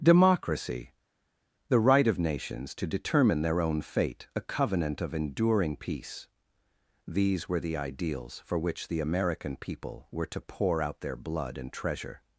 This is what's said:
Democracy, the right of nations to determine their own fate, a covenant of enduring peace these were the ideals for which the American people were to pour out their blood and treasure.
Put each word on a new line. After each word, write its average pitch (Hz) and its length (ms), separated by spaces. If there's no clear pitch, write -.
Democracy, 151 880
the 120 120
right 131 260
of 98 100
nations 71 600
to 92 100
determine 95 560
their 82 180
own 80 220
fate, - 540
a 104 40
covenant 90 600
of 78 120
enduring 80 640
peace - 520
these 95 400
were 87 140
the 80 160
ideals 69 720
for 90 100
which 82 320
the 82 100
American 78 580
people 58 540
were 82 140
to - 160
pour 87 400
out 73 200
their 67 160
blood 65 420
and 64 120
treasure. - 520